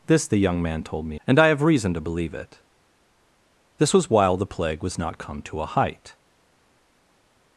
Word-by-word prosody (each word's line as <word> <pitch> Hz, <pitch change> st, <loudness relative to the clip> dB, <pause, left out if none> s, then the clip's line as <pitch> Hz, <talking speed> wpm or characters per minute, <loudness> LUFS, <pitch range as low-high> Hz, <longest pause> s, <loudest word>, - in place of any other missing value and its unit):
This 160 Hz, -1 st, +3 dB
the 110 Hz, -, +1 dB
young 90 Hz, -3 st, +1 dB
man 80 Hz, -2 st, -4 dB
told 80 Hz, 0 st, -8 dB
me 75 Hz, -1 st, -9 dB
and 130 Hz, +4 st, +5 dB
I 160 Hz, -, +9 dB
have 155 Hz, -2 st, +2 dB
reason 140 Hz, -, +3 dB
to 85 Hz, -, -6 dB
believe 85 Hz, 0 st, -6 dB
it. -, -, -14 dB, 1.2 s
This 150 Hz, +3 st, +2 dB
was 185 Hz, -8 st, +4 dB
while 95 Hz, -4 st, +4 dB
the 100 Hz, +1 st, -3 dB
plague 80 Hz, -4 st, -6 dB
was 90 Hz, -1 st, -6 dB
not -, -, -6 dB
come 75 Hz, 0 st, -12 dB
to -, -, -9 dB
a -, -, -5 dB
height. -, -, -3 dB
95 Hz, 190 wpm, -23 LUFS, -, 1.2 s, I